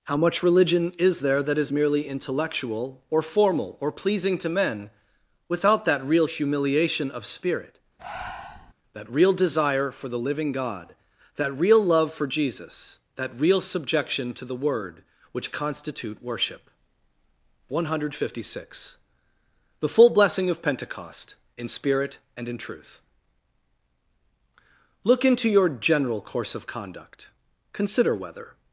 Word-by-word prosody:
How 145 - -2
much 170 +3 +2
religion 175 -1 +4
is 180 0 +3
there 140 +1 +1
that 145 +1 -1
is 145 -2 0
merely 145 0 +1
intellectual, 135 -3 -4
or 160 0 +2
formal, 190 +4 +1
or 145 +2 -2
pleasing 195 0 -1
to 165 - -2
men, 110 - -2 0.6
without 195 +5 +2
that 135 -2 +1
real 160 +2 +3
humiliation 145 -1 0
of 120 -6 -10
spirit, - - -3 1.2
that 105 +1 -14
real 175 +9 +5
desire 150 -7 +2
for 135 +1 -10
the 120 -1 -5
living 145 +4 -3
God, 120 -10 -7 0.4
that 140 -2 -3
real 215 +7 +6
love 160 -3 +2
for 150 -2 -3
Jesus, 135 - -4 0.2
that 130 0 -6
real 185 +5 +4
subjection 145 -7 +1
to - - -4
the 125 0 -7
word, 105 - -4 0.3
which - - -4
constitute 150 -6 -5
worship 120 -3 -3 1.0
one 160 +6 -3
hundred 150 -2 -4
fifty - - -2
six - - -4 0.8
THE 150 - -1
FULL 230 +9 +8
BLESSING 195 -3 +4
OF 175 - -3
PENTECOST 145 -5 -6 0.2
in 120 0 -7
spirit 140 +2 -1 0.2
and 120 -1 -9
in 120 - -6
truth. - - -11 2.0
Look 250 +4 +3
into 250 -3 +4
your 200 -3 +5
general 130 - +1
course - - -2
of - - -9
conduct. - - -12 0.4
Consider 205 +4 +4
whether 470 -1 -12
150 Hz, 135 wpm, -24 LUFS, 135-175 Hz, 2.0 s, FULL